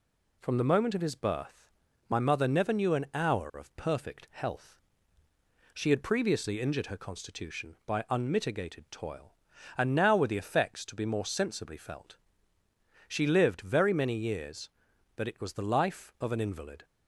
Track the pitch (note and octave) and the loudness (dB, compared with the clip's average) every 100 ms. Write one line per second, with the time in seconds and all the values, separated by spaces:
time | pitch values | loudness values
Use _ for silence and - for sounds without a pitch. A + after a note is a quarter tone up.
0 | _ _ _ _ - B2 B2 F#3 A#3+ G3 | _ _ _ _ -2 2 4 4 2 0
1 | E3 B2+ A2 D2+ - - _ _ _ _ | -2 -2 -2 -2 -6 -18 _ _ _ _
2 | _ A#2 B2 C#3+ C3 D3 G3 G#3+ G3 D3+ | _ 0 2 2 4 2 2 2 2 2
3 | C#3+ D3 E3 A#2 D2+ C#2+ D2 - D#3 D#3 | 0 -2 2 2 0 -12 -16 -6 -2 -2
4 | - - - - B2+ - - _ _ _ | -4 -14 -18 -6 -6 -6 -16 _ _ _
5 | _ _ _ _ _ _ _ - D3+ C#3+ | _ _ _ _ _ _ _ -4 2 2
6 | - A#3 A3+ C#3+ - G#2 B2+ D3 - G2+ | 4 2 2 0 0 -2 0 -2 -4 -8
7 | - F2 - - E2 - D#2+ - - G#2+ | -10 -10 -12 -10 -10 -10 -12 -14 -4 -4
8 | - B2 B2 G3 C3 G#2 F2 - - - | 0 -2 0 -2 -2 -6 -8 -12 -18 -12
9 | D#2+ C2+ C2+ _ _ - - - B2+ C#3+ | -10 -10 -18 _ _ -20 -10 -2 2 4
10 | G3+ G#3+ C3 G2+ - E3 A#2 - - A2+ | 4 4 4 0 0 0 0 -4 -12 -4
11 | A2 G#2+ G2+ - G#2 - D#2+ D#2 - C#2+ | -2 -2 -2 -2 -2 -4 -12 -12 -12 -14
12 | - - _ _ _ _ _ _ _ _ | -16 -20 _ _ _ _ _ _ _ _
13 | _ - D3 F3 D3+ F2+ F#2+ C3+ G3+ F3 | _ 0 4 6 6 2 0 4 4 4
14 | C3 A2+ A2+ G2 D2 - - _ _ _ | 2 0 -2 -2 -6 -10 -14 _ _ _
15 | _ - A2 - G2 - G2+ A#2+ F#3 - | _ -6 -6 -4 -8 -4 2 2 2 -2
16 | - _ B2 A2+ G#2+ E2 C#2+ C#2+ - _ | -20 _ -4 -2 -2 -4 -10 -16 -20 _